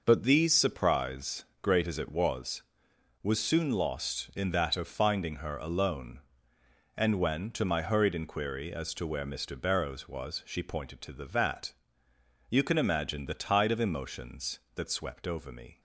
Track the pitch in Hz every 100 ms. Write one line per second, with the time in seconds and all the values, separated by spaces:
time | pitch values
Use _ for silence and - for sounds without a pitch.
0 | - 107 107 151 165 - 127 - 90 71
1 | 64 65 67 - - _ 98 90 82 73
2 | 71 80 85 64 64 - _ _ _ _
3 | _ _ 101 110 - 165 160 104 78 65
4 | - - - - 95 85 80 90 82 -
5 | 107 101 82 73 80 71 76 87 98 73
6 | 60 67 _ _ _ _ _ _ _ -
7 | 110 101 85 78 107 - 98 85 82 107
8 | 104 82 78 80 71 67 78 82 80 -
9 | 82 73 69 69 - 65 90 95 73 67
10 | - 67 71 71 - - 85 80 67 64
11 | - 67 69 113 98 - - _ _ _
12 | _ _ _ _ _ 123 135 165 120 78
13 | 73 76 69 78 - 101 110 113 110 73
14 | 65 - 62 65 - - _ - 82 -
15 | 69 - 90 82 69 60 58 -